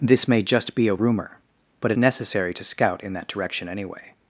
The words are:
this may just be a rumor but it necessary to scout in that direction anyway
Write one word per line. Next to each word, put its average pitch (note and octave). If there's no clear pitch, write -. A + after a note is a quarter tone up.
this B2
may A#2
just A#2
be A#2
a G2+
rumor G#2+
but A2+
it A2+
necessary A2
to -
scout F#2+
in G2
that F2
direction F#2
anyway F#2